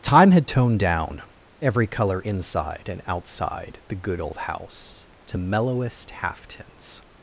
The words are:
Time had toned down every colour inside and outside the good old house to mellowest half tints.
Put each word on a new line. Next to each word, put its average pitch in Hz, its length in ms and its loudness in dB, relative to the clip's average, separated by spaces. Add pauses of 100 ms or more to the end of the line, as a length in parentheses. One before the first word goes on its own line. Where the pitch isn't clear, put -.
Time 180 300 8
had 175 160 6
toned 120 340 2
down 82 440 0 (380)
every 120 260 2
colour 95 340 0
inside 92 720 -4
and 90 180 -10
outside - 840 -4
the 107 80 -4
good 92 240 -4
old 80 160 -6
house - 720 -10 (160)
to - 140 -8
mellowest 117 760 -2
half - 380 -8
tints. - 560 -10 (200)